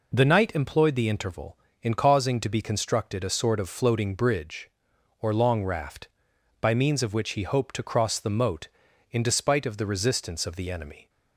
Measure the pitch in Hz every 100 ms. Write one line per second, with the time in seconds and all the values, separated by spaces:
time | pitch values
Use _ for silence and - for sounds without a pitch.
0 | _ 110 135 180 220 160 131 156 156 127
1 | 110 104 95 80 76 - _ _ 117 113
2 | 143 143 127 123 104 110 - 104 - 117
3 | - 95 92 - 117 107 92 - 123 113
4 | 101 92 123 98 76 - - _ _ _
5 | _ _ 110 107 120 113 95 85 71 -
6 | - _ _ _ _ _ 113 117 139 143
7 | 113 110 104 110 92 139 131 - - 123
8 | 110 - 110 104 120 80 - _ _ _
9 | _ 120 117 - - 143 131 104 104 98
10 | 117 120 - 82 95 87 90 90 73 -
11 | _ _ _